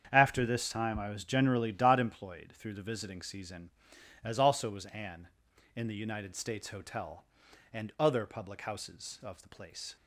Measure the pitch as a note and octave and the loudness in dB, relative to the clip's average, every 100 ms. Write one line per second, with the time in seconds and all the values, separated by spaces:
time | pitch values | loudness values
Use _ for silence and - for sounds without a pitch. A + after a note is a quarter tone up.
0 | - C3+ C3+ - A#2 A#2+ - A2 A2+ G#2+ | 6 8 8 6 2 0 -2 0 0 0
1 | G#2 G#2 - C3 C3+ B2 A2+ G2+ B2 B2+ | -4 -8 0 4 4 4 0 6 6 8
2 | A#2 - F#2+ E2+ D2+ - A2 G2+ G2 A2 | 4 -4 -12 -12 -16 -12 -10 -8 -8 -6
3 | G#2 F#2 - G2+ F2 F2+ F2 _ _ - | -8 -10 -10 -10 -12 -14 -16 _ _ -20
4 | - - A2 A2+ C#3 C3+ A#2 G2 F#2 G#2+ | -20 -10 -4 6 6 6 -2 -6 -10 -10
5 | G2+ E2+ E2+ _ _ _ _ - A#2 G#2 | -10 -12 -18 _ _ _ _ -6 -4 -4
6 | G#2+ G#2+ G2+ - - G#2+ - G2+ - A2+ | -6 -6 -8 -8 -6 -6 -8 -12 -8 -8
7 | E2 D2+ _ _ - - - A2+ A2 - | -8 -12 _ _ -20 -20 -12 -8 -8 4
8 | D#3 B2 G2+ A2+ F#2+ G2 - G2+ - E2+ | 4 4 -2 -8 -10 -10 -8 -8 -10 -12
9 | - - A2 F2 - - F2 - - - | -14 -10 -12 -12 -18 -18 -14 -12 -14 -14